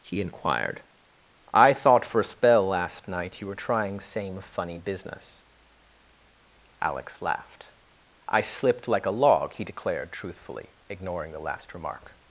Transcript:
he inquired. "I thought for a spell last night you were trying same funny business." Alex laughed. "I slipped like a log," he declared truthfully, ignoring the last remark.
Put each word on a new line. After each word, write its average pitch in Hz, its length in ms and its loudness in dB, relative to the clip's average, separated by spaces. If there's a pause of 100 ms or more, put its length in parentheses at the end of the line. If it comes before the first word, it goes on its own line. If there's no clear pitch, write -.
he - 180 -6
inquired. 76 640 -2 (720)
"I 131 200 10
thought 127 300 6
for - 160 0
a 104 40 4
spell 117 440 6
last 87 400 -2
night 90 320 -6
you 101 80 -8
were 98 80 -8
trying 101 440 -2
same 95 420 -8
funny 85 380 -8
business." - 640 -10 (1400)
Alex 71 400 -6
laughed. - 500 -8 (560)
"I 107 140 2
slipped - 460 0
like 101 180 0
a 98 60 0
log," 104 420 2
he 110 100 -8
declared 87 480 -6
truthfully, - 600 -12 (180)
ignoring 90 420 -8
the 78 80 -12
last 76 340 -8
remark. - 420 -10 (160)